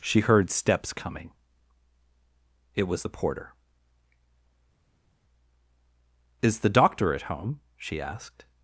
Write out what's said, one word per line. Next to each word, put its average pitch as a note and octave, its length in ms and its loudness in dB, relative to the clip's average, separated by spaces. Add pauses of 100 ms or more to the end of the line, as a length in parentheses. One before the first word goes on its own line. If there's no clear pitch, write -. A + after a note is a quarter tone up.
She - 200 2
heard G#2 280 4
steps - 420 0
coming: - 400 -12 (1400)
it G2+ 100 0
was F2+ 220 -2
the - 80 -10
porter. - 460 -6 (2750)
"Is A2+ 180 2
the G#2+ 100 2
doctor A2 440 4
at C#2 100 -6
home?" F2 380 -6 (160)
she D2+ 240 -8
asked. - 440 -12 (180)